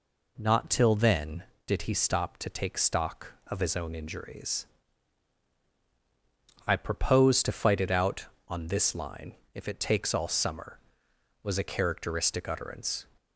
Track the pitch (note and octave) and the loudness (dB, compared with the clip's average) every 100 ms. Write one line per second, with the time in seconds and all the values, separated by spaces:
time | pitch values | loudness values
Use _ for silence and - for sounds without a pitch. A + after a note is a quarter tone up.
0 | _ _ _ - G#2+ A2+ - - A#2 G#2+ | _ _ _ -4 2 2 2 4 6 6
1 | A2+ E2 D2+ D#2+ - _ - G2 - G2+ | 4 4 0 -8 -10 _ -2 -2 0 -2
2 | - F2+ F2 - - - F#2+ - - E2+ | 0 0 -2 -6 -10 -4 -6 -2 0 0
3 | D#2+ - - - - G2 F2 F2+ E2 E2 | 0 -6 -18 -20 -8 -2 0 0 -4 -6
4 | D#2 F2 - - - - - _ _ _ | -6 -8 -10 -12 -6 -6 -8 _ _ _
5 | _ _ _ _ _ _ _ _ _ _ | _ _ _ _ _ _ _ _ _ _
6 | _ _ _ _ _ - - G2 - G#2+ | _ _ _ _ _ -10 -2 0 0 -2
7 | - C3 C3 B2+ - - A2 G2 F#2 F#2 | 4 6 6 4 0 2 2 4 2 2
8 | F#2+ - - _ - F2 E2 G2+ - E2 | 2 -2 -14 _ -10 -8 -2 0 0 -2
9 | D2 - - - _ - - G2+ - G#2+ | -8 -10 -14 -16 _ -10 -8 -8 0 0
10 | - F#2+ - - F#2 E2 - - _ _ | 0 -2 -2 -2 -2 -4 -12 -16 _ _
11 | _ _ _ _ G#2 F#2 - - F2+ E2 | _ _ _ _ -2 -2 -2 0 0 0
12 | - E2 - F2+ - D#2+ - - - - | -4 -2 -2 -4 -6 -6 -8 -8 -8 -8
13 | - _ _ | -12 _ _